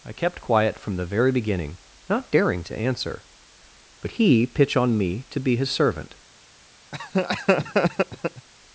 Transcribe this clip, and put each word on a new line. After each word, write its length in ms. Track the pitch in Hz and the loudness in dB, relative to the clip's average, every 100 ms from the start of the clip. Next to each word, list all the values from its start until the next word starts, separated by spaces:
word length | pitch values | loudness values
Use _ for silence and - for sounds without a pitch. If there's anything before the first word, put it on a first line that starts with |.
I 100 | 120 | -14
kept 280 | - 175 - | -4 -4 -4
quiet 380 | - 110 107 - | 2 4 4 -2
from 160 | - | -4
the 100 | 92 | -4
very 260 | 87 101 127 | -2 2 2
beginning, 460 | 131 110 92 76 92 - - - | 2 0 -2 -4 -10 -20 -20 -4
not 220 | 220 262 | -4 0
daring 320 | 151 196 90 | 2 2 -2
to 140 | 85 - | -6 -4
answer; 480 | 120 123 - - - - - - - - - - | -2 -2 -6 -10 -14 -20 -20 -20 -20 -20 -20 -10
but 100 | - | -8
he 360 | - 214 117 123 | 0 4 4 2
pitch 280 | - 139 | 2 2
on 220 | 131 123 110 | 4 2 2
me 300 | 92 98 - | 0 -2 -6
to 100 | 143 | -4
be 160 | 131 | 0
his 140 | 120 135 | 0 -2
servant. 460 | - 139 76 - - - - - - - - - - - 185 - - - 160 - 208 147 - - - - - - - - | 0 0 0 -12 -18 -20 -20 -20 -20 -20 -20 -16 -14 -4 -4 -2 -2 2 2 2 0 0 0 -4 -4 -8 -8 -20 -20 -20